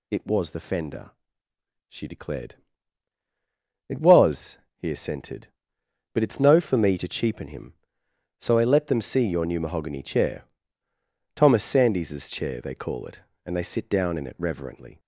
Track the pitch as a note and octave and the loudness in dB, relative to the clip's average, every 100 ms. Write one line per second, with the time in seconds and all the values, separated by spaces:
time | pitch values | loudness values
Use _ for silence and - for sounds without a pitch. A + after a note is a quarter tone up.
0 | _ G2+ - G#2+ E2+ E2 - F2+ D#2 C#2 | _ -6 0 -2 -2 -8 -6 -4 -4 -10
1 | G1+ _ _ _ _ _ _ _ _ - | -16 _ _ _ _ _ _ _ _ -14
2 | D#2 - - C#2+ A#1 - _ _ _ _ | -12 -12 -8 -8 -8 -18 _ _ _ _
3 | _ _ _ _ _ _ _ _ _ C#3 | _ _ _ _ _ _ _ _ _ 2
4 | D#3+ E3+ F2+ C#2+ - - _ _ E2+ D2 | 8 8 8 2 -10 -16 _ _ -6 -4
5 | - C#2+ - A1 - _ _ _ _ _ | -4 -6 -8 -14 -16 _ _ _ _ _
6 | _ A2+ G#2+ - C#3 E3 - A#2+ G2+ F#2 | _ -2 -2 2 4 4 2 2 2 0
7 | F2+ - A2+ - D2 C#2 A#1 _ _ _ | -4 -4 -4 -4 -12 -12 -16 _ _ _
8 | _ _ _ _ - A#2 A#2 D3 - B2 | _ _ _ _ 0 2 4 2 2 -2
9 | - C3+ A2+ E2+ E2 E2+ D#2+ E2 D2+ C#2 | 0 0 0 0 0 -2 -2 -4 -6 -8
10 | - C3 E2 G1+ _ _ _ _ _ _ | -4 0 0 -2 _ _ _ _ _ _
11 | _ _ _ - D3 A2+ - C3+ B2 F#2 | _ _ _ 4 6 6 2 2 2 2
12 | D#2+ D2 - - D2+ B1 C2+ C2 - B1+ | -4 -8 -10 -6 -6 -6 -8 -8 -8 -8
13 | G1+ - _ _ - F2 F2+ A#2 - G2 | -10 -16 _ _ -6 -4 -2 -6 -2 -2
14 | F2+ E2 C2 - E2+ C#2+ C2+ A1 A#1+ - | 0 -4 -8 -6 -6 -4 -10 -14 -20 -20